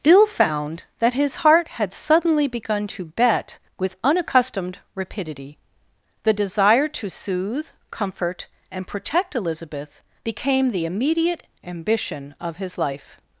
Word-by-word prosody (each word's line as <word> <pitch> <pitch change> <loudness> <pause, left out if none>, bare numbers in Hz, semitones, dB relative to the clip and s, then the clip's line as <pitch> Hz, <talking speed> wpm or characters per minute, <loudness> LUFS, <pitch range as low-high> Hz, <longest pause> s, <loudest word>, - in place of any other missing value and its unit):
Bill 370 +8 +10
found 155 - 0
that 235 +2 +3
his 280 +1 0
heart 320 +2 +6
had 210 - -3
suddenly 315 0 +3
begun 215 -4 -3
to 185 -2 -7
bet 230 +9 +1 0.2
with 190 0 -3
unaccustomed 255 - +2 0.2
rapidity. 155 -7 -7 0.6
The 220 - +5
desire 210 +6 +4
to 225 -9 -4
soothe, 200 - -4 0.2
comfort, 190 -4 -4 0.2
and 185 0 -6
protect 295 - -1
Elizabeth 160 - -5 0.2
became 260 +4 +1
the 180 -6 -1
immediate 320 - 0 0.2
ambition 170 -5 -3
of 170 -1 -6
his 185 -1 -7
life. 140 0 -4
205 Hz, 125 wpm, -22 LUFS, 180-270 Hz, 0.6 s, Bill